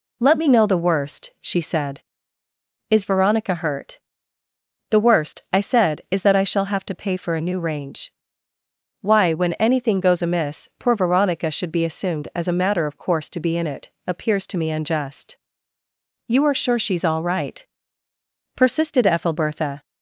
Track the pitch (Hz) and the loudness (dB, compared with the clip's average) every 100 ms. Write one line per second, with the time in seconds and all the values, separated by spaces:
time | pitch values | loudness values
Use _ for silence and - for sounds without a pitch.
0 | _ _ 247 320 320 233 208 180 175 156 | _ _ 2 4 4 4 4 2 2 0
1 | 143 - - _ - 175 160 160 143 139 | -2 -10 -14 _ -4 -4 -2 -4 -4 -8
2 | _ _ _ _ _ _ _ _ _ 220 | _ _ _ _ _ _ _ _ _ 0
3 | - 190 190 220 - 170 160 139 - - | 2 2 2 2 -2 -4 -4 -4 -10 -20
4 | _ _ _ _ _ _ _ _ _ 214 | _ _ _ _ _ _ _ _ _ 2
5 | 226 196 151 - _ 190 - 247 180 151 | 4 2 0 -10 _ -2 2 2 2 -2
6 | _ 196 202 196 196 202 196 196 - 180 | _ 0 2 2 2 -2 -2 -4 -6 -8
7 | 202 185 - 160 170 185 165 151 139 - | -4 -4 -2 -2 -2 -2 -4 -4 -6 -10
8 | - _ _ _ _ _ _ _ _ _ | -12 _ _ _ _ _ _ _ _ _
9 | 196 214 180 160 175 - 220 254 240 196 | 2 4 4 2 0 0 2 2 2 2
10 | 185 180 170 175 147 - - _ - 220 | 2 2 0 0 -2 -6 -14 _ -2 0
11 | 180 180 202 170 160 - 165 165 165 - | 2 2 2 0 -4 -4 -2 -2 -2 -2
12 | 190 160 147 - 170 175 185 196 151 - | -4 -4 -4 -4 -2 0 0 0 -2 -4
13 | - 165 - 165 165 165 170 135 - _ | -2 -2 -2 -4 -2 -2 -4 -6 -14 _
14 | - 180 - 202 - 180 160 156 151 156 | -8 -4 -2 -2 -2 -4 -2 -2 -2 -4
15 | 139 - - - _ _ _ _ _ _ | -4 -10 -14 -18 _ _ _ _ _ _
16 | _ _ - 247 294 277 - 240 - 175 | _ _ -2 2 2 0 -2 -2 0 -2
17 | 170 160 170 180 143 - _ _ _ _ | 0 -2 -2 -4 -4 -10 _ _ _ _
18 | _ _ _ _ _ - 254 - 311 262 | _ _ _ _ _ 2 2 2 2 2
19 | 208 165 175 160 151 151 147 143 _ _ | 2 2 -2 -2 -2 -2 -4 -4 _ _